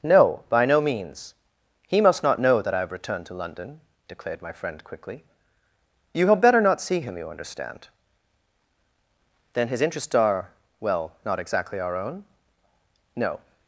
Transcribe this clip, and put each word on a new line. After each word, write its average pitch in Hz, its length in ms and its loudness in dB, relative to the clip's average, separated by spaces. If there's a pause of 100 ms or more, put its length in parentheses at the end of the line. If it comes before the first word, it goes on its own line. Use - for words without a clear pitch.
"No; 147 460 6
by 120 160 4
no 147 160 4
means. 107 540 -6 (520)
He 196 140 2
must 190 220 4
not 139 180 2
know 123 220 4
that 92 120 -4
I 92 60 -2
have 90 120 -6
returned 92 340 -8
to 90 80 -14
London," 90 460 -12 (280)
declared - 320 -12
my 85 120 -14
friend 80 300 -12
quickly. - 420 -16 (880)
"You 175 140 2
had 202 120 6
better 240 200 6
not 196 200 2
see 180 200 -2
him 107 180 -8
you 82 100 -8
understand." 80 600 -12 (1700)
"Then 120 140 0
his 123 140 -2
interests 156 320 -4
are 101 380 2 (280)
well, 87 440 -4
not 95 140 -2
exactly 92 420 -4
our 90 160 -4
own?" 143 280 -8 (920)
"No." 95 240 -4 (280)